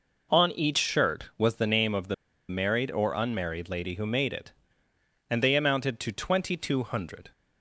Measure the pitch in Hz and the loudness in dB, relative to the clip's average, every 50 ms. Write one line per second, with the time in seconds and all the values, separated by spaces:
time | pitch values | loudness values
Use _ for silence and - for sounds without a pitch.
0 | _ _ _ _ _ _ 156 170 175 175 - - 156 151 143 - - - - 156 | _ _ _ _ _ _ 6 6 6 4 2 0 0 0 2 0 -2 0 2 2
1 | 120 85 76 - - - _ - 110 117 110 _ 113 107 110 110 110 110 104 98 | 2 2 0 -4 -10 -16 _ 2 2 2 2 _ 2 2 4 2 2 2 0 -2
2 | 92 98 98 _ _ _ _ _ _ - 92 95 95 101 110 120 127 131 - 98 | -2 -4 -6 _ _ _ _ _ _ -6 -4 -2 0 0 0 0 -2 -2 -2 0
3 | 104 104 67 95 113 123 117 107 90 85 82 85 85 - 92 87 87 90 87 95 | 0 0 0 -2 -2 -2 -2 -4 -4 -4 -4 -6 -6 -6 -6 -4 -4 -4 -4 -4
4 | 107 107 117 131 143 117 - - - - _ _ _ _ _ _ _ _ _ _ | -4 -2 0 0 0 -2 -4 -8 -12 -16 _ _ _ _ _ _ _ _ _ _
5 | _ _ _ _ _ _ 120 117 120 131 139 147 151 143 139 131 127 139 117 - | _ _ _ _ _ _ 0 2 4 4 4 4 2 2 0 2 0 -2 -4 -2
6 | - 123 104 - - - 185 190 180 - 180 165 - - 143 131 120 - - 113 | -6 -6 -6 -6 -2 0 0 0 0 -2 -6 -6 -2 -2 0 -2 0 -2 -4 -4
7 | 87 76 - - - - _ _ _ _ _ _ | -4 -6 -10 -16 -16 -20 _ _ _ _ _ _